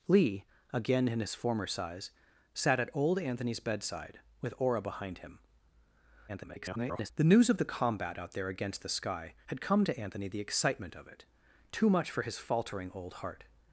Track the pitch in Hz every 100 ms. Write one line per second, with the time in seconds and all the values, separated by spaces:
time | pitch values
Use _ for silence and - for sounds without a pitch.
0 | - 196 139 98 - _ _ 127 110 127
1 | 127 117 104 - 120 110 92 - 87 87
2 | - _ _ _ _ - 151 127 117 147
3 | 147 185 147 120 120 113 117 107 - 82
4 | 80 - - - 127 - 131 117 98 -
5 | 98 87 - - _ _ _ _ _ _
6 | _ - - 98 - - - 107 123 -
7 | 104 - 156 214 240 202 156 - 123 104
8 | 90 87 87 - 95 95 101 - 98 -
9 | 107 87 82 - - 135 - 208 185 127
10 | 98 101 98 104 101 - 143 - 87 78
11 | - - - _ _ _ _ - 220 185
12 | - - 117 - - 117 - 98 90 95
13 | 90 - 92 - - _ _